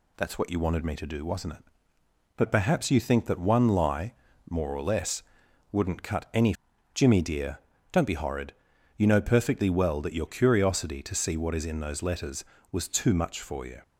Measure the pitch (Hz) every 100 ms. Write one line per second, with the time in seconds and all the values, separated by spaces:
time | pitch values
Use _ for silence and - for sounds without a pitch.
0 | _ - 92 - - 85 82 82 80 76
1 | 76 76 80 92 90 71 _ _ _ _
2 | _ _ _ - 117 110 98 165 - 131
3 | - 120 - 92 90 117 120 95 76 71
4 | 104 _ _ _ - 82 71 71 76 107
5 | 95 - _ _ _ _ _ 101 92 82
6 | - 98 - 113 113 87 _ _ _ -
7 | 135 98 80 73 69 73 _ _ _ 185
8 | 143 76 73 69 71 _ _ _ _ -
9 | 104 104 101 120 - 135 101 90 90 73
10 | 82 80 76 - 127 110 95 92 78 71
11 | - 92 - 82 82 80 80 78 73 76
12 | 87 87 73 65 - _ _ 90 - -
13 | 135 87 80 - - 69 64 62 _